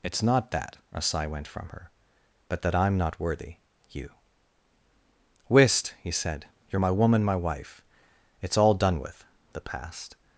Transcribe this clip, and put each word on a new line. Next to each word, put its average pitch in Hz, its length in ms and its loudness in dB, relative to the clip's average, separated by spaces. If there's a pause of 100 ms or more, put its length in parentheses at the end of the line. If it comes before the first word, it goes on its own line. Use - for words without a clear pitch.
"It's 87 200 -4
not 120 280 2
that," - 260 -6 (140)
a 82 100 -8
sigh 78 260 -4
went 76 200 -8
from - 220 -12
her - 220 -18 (580)
"but 87 140 -6
that 87 120 0
I'm 95 220 2
not 82 220 -2
worthy 80 380 -6 (320)
you." 69 200 -12 (1400)
"Whist," - 520 4
he - 120 -6
said. 78 360 -6 (220)
"You're 95 100 -2
my 95 140 2
woman 110 320 4
my 101 120 0
wife. 85 460 -6 (600)
It's - 160 -4
all 107 180 6
done 92 240 2
with, - 260 -12 (280)
the - 80 -8
past." - 540 -14 (240)